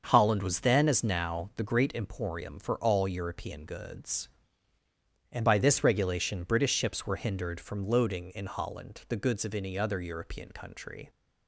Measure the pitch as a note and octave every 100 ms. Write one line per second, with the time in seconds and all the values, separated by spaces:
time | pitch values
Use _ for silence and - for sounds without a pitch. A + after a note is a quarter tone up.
0 | - B2 G#2+ G#2+ F#2+ F2 B2 C3 D3+ B2
1 | A2 F2 E2+ E2+ F#2 - G#2+ A#2 C3+ A2
2 | G2+ - G#2 E2 - D2+ - - A2+ G2+
3 | G2 F2+ F2 - - D2+ D#2 F2 - F2
4 | - - - _ _ _ _ _ _ _
5 | _ _ _ A#2+ A2+ G#2 C3 - C3+ G#2
6 | F#2 F2+ - F#2+ F2 A#2 C3+ - A2+ -
7 | - G2 A2 F#2+ F2 E2+ - G#2+ G2 A#2+
8 | A2+ F2+ F2 - G2+ - E2+ F#2 F2+ -
9 | - A2+ - A2 G#2+ G#2 F#2+ F#2 G#2 G2
10 | E2+ E2 - - - - - - - -
11 | - _ _ _